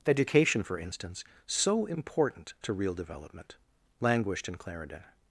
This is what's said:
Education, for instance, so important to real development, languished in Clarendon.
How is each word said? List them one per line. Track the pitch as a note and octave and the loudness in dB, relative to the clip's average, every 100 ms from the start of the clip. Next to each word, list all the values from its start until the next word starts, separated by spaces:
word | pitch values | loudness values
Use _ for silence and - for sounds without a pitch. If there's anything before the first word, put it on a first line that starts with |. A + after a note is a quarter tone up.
| - | 4
Education, | C#3 C3+ D3+ D#3+ A#2 | 4 6 6 6 2
for | - F2+ | -2 -6
instance, | F2 - F2 F2+ - - | -6 -10 -12 -12 -16 -20
so | - - - A3 | -6 0 2 2
important | G#3+ E3 - - C#3 - - - | 0 -4 -4 2 2 0 -18 -10
to | - | -4
real | F#2+ G2 | 0 0
development, | F2+ E2 D#2 D2 E2 - - _ _ _ _ | -2 -8 -10 -14 -18 -20 -20 _ _ _ _
languished | A#2+ A#2 G2+ F2+ - | 2 2 2 -4 -6
in | |
Clarendon. | F2 - E2+ D#2 D2+ - _ _ | -10 -12 -12 -12 -14 -18 _ _